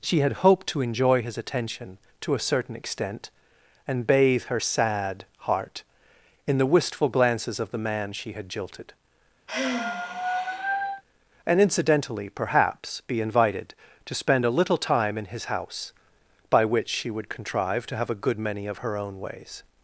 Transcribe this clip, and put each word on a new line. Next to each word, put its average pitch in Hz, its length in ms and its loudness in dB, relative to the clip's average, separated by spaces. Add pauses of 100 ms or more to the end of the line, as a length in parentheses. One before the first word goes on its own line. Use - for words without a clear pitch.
She 160 180 2
had 135 120 2
hoped 190 340 6
to - 140 -4
enjoy 127 400 2
his 113 160 -8
attention 113 600 -8 (220)
to 156 120 0
a 120 60 0
certain 127 360 -2
extent - 540 -6 (580)
and 123 200 -2
bathe 135 380 6
her 120 140 -2
sad(?) 101 680 -2 (140)
heart - 440 -2 (640)
in 139 80 2
the 131 100 4
wistful 151 440 2
glances 120 500 2
of 107 100 -4
the 117 80 -6
man 107 360 -2
she - 180 -10
had 98 160 -10
jilted; - 460 -10 (2500)
and 175 120 4
incidentally 143 720 2
perhaps - 760 0
be 120 120 -2
invited 110 540 2 (320)
to - 80 -10
spend 127 320 2
a 117 80 4
little 175 240 2
time 110 400 0
in 107 80 -6
his 113 200 -10
house, - 460 -6 (600)
by 113 160 8
which 110 240 0
she - 180 -4
would 107 200 -6
contrive 104 580 -2
to 123 100 -6
have 113 140 -2
a 101 100 -4
good 120 160 0
many 104 300 -4
of 101 120 -6
her 110 160 -4
own 101 240 -6
ways. - 440 -12 (200)